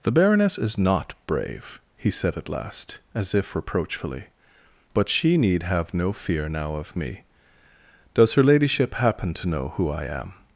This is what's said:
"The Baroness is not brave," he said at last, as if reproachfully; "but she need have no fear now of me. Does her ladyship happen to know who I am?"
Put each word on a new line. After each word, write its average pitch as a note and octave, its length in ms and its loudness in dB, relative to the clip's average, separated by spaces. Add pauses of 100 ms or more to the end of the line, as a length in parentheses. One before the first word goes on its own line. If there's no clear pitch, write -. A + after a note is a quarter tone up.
"The - 80 0
Baroness G3+ 460 4
is G#2+ 220 -2
not F#2+ 340 0 (140)
brave," A1 520 -6 (160)
he - 140 -2
said F2 260 -2
at - 140 -10
last, - 520 -8 (120)
as G#2 220 -4
if G2 200 -2
reproachfully; D2+ 720 -4 (720)
"but G2+ 140 2
she E3+ 280 2
need F#2+ 240 4
have F2 320 -2
no F2+ 180 0
fear D#2 380 -4
now D#2 240 -4
of D2+ 220 -8
me. C2+ 300 -6 (920)
Does A2+ 180 6
her C#3 100 6
ladyship C#3 520 4
happen A2 400 0
to - 140 -4
know C#2+ 260 -2
who D#2+ 160 0
I D2+ 140 -6
am?" C#2+ 280 -8 (220)